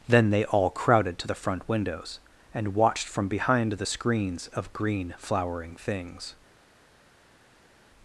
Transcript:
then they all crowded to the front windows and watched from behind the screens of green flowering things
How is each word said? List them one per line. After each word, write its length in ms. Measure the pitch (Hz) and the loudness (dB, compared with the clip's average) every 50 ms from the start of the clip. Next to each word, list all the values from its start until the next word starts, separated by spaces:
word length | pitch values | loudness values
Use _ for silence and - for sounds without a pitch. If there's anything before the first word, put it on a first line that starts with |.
| - | 4
then 240 | - 117 120 113 104 | 6 6 6 8 6
they 140 | 104 104 107 | 4 2 2
all 240 | - - 104 92 90 | 2 2 2 2 2
crowded 480 | - - - - 123 110 98 90 85 - | 0 0 4 6 6 6 4 2 -4 -6
to 80 | - | -6
the 100 | - 95 | -6 -8
front 320 | - - 104 95 87 - | -4 -4 -4 -4 -4 -2
windows 520 | - 113 110 98 90 80 87 - - - - _ - - _ _ - - | -2 -2 0 0 -2 -4 -8 -10 -14 -16 -16 _ -20 -20 _ _ -10 -8
and 220 | 120 107 101 95 | -6 -4 -2 2
watched 320 | 104 110 113 - - - | 4 4 4 2 -2 -10
from 200 | - - 113 101 | -6 -4 -2 -2
behind 460 | 95 107 98 - - 127 120 113 110 101 | -2 -2 -2 2 2 2 2 2 0 -2
the 140 | 92 101 | -4 -4
screens 640 | - - - - 120 117 110 101 92 87 85 - - - | -6 -6 -4 -2 0 0 0 0 -2 -4 -8 -10 -8 -8
of 180 | - 95 - | -8 -8 -8
green 420 | - - 107 107 104 98 90 87 85 - | -8 -4 -2 -2 -2 -2 -4 -8 -10 -12
flowering 580 | - - 107 95 90 87 87 85 82 82 85 | -6 -2 -2 -2 -2 -2 -6 -6 -8 -12 -16
things 600 | - - - 104 95 87 87 92 92 - - - - _ _ _ _ _ _ _ _ _ _ _ _ _ _ _ _ _ _ _ _ _ _ _ _ _ _ _ _ _ _ _ - | -8 -6 -6 -6 -4 -6 -10 -14 -14 -16 -16 -16 -20 _ _ _ _ _ _ _ _ _ _ _ _ _ _ _ _ _ _ _ _ _ _ _ _ _ _ _ _ _ _ _ -20